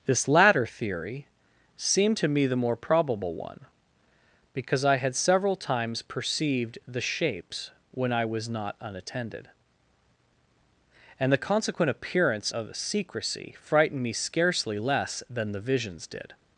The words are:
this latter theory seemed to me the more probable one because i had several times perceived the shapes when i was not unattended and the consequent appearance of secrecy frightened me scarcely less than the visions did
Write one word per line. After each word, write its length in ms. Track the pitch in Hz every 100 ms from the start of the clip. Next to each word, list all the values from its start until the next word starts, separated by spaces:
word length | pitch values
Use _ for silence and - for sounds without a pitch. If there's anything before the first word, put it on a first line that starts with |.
this 220 | - 127 -
latter 380 | 156 202 165
theory 600 | 113 - 110 87 87 135 - _ _ _ _ -
seemed 400 | - - 208 220
to 120 | 156
me 180 | 143 135
the 100 | 127
more 200 | 120 117
probable 580 | - 160 151 107 92
one 260 | 80 50 - - _ _ _ _ _ _ _ _
because 320 | 135 - 135
i 120 | 139 135
had 180 | 131
several 420 | 127 - 185 202 190
times 460 | - 123 117 113
perceived 760 | - 131 - - 151 131 117 - -
the 140 | 123
shapes 720 | - - 165 92 - - - _ _
when 220 | - 127
i 120 | 120
was 240 | 113 113 113
not 260 | 113 101 -
unattended 680 | 110 95 - 127 117 - - _ _ _ _ _ _ _ _ _ _ _ _ _ _ _ - -
and 140 | 131
the 40 | 139
consequent 520 | - 208 208 - 156
appearance 640 | 117 - 185 160 107 -
of 280 | 117 107 -
secrecy 800 | - 208 196 113 - - - -
frightened 400 | - 151 156 143
me 100 | 120
scarcely 680 | 107 - 165 175 - - 104
less 460 | 117 131 95 - -
than 220 | 120 107
the 80 | 101
visions 480 | 110 131 110 82 -
did 260 | - - - _